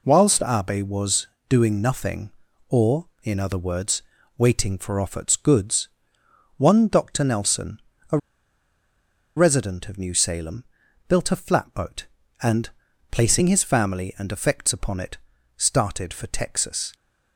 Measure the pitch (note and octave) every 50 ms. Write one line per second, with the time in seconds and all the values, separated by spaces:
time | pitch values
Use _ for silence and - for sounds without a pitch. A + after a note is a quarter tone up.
0 | _ C3 B2+ F3+ G3+ G#3 - - - A#2+ B2 G#2+ F#2+ - G2+ G2+ G2 G2 G2+ G2+
1 | G2+ G2 - - - _ _ _ _ _ C3 B2 A#2 A2 G#2 G2+ G2+ B2+ C3 -
2 | - F#2+ F2 F2 G2+ G#2 - - - _ _ _ _ _ - B2 A2 A2 C3 D#3+
3 | E3+ _ _ _ _ A2+ G#2 F#2+ G2 F#2+ G2 F#2 F2 F#2 F2 F2+ F#2+ - - -
4 | - _ _ _ _ _ _ - A#2 B2 A#2 - - G2 G2 F2+ - - G2+ G2
5 | G2 - - - - - - - _ D#3 D3 A2 F#2+ A2 - - - _ _ _
6 | _ _ _ _ _ _ _ _ _ _ _ _ C3 D#3+ G3+ A3+ A3+ G#3 - E3+
7 | - - _ - C#3+ C3+ A#2+ G2+ G2+ - - - - E2+ G#2 - _ _ _ _
8 | _ _ - D3 _ _ _ _ _ _ _ _ _ _ _ _ _ _ _ _
9 | _ _ _ _ _ _ _ D3+ F3 E3 C#3 C3+ G#2 G2+ F#2 F2 - - F#2+ G2
10 | F#2 F2+ F2 - - - E2+ E2+ E2 D#2+ E2 A#2 - _ _ _ _ _ _ _
11 | _ _ F3+ F3+ - - F#3 - - - F#3+ C3+ - _ _ - F2 - _ -
12 | - _ _ _ _ _ _ _ - A#2 A2 A2+ A2+ - - _ _ _ _ _
13 | _ _ - - A#2+ G#2+ - - F3+ F3 G3+ F#3 - - - A#2+ G#2 G2 F#2+ F#2
14 | F#2+ F#2+ - - G2 F#2 G2+ - - - - - - - - G2+ - - G2 F2+
15 | F#2 - - - - _ _ _ _ _ _ - - - - C3+ G#2+ G2 - -
16 | F#2 E2+ - - - - - - - - - - - - - - - - - _
17 | _ _ _ _ _ _ _